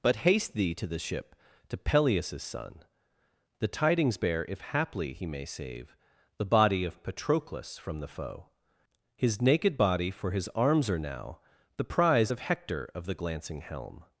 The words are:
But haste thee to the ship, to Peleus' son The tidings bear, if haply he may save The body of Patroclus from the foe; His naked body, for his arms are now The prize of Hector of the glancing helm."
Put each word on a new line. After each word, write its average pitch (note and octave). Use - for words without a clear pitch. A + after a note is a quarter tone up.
But B2
haste G3+
thee F#2+
to -
the E2
ship, -
to -
Peleus' G#2
son -
The A2
tidings D#3
bear, E2+
if -
haply F#2+
he F#2
may C#2+
save B1+
The G#2+
body G2
of E2+
Patroclus -
from D#2
the C#2+
foe; -
His A2
naked D3
body, F#2
for F#2
his F#2+
arms C3
are E2+
now C2+
The C3
prize C#3+
of -
Hector D#2
of F2
the F#2
glancing D#2+
helm." C#2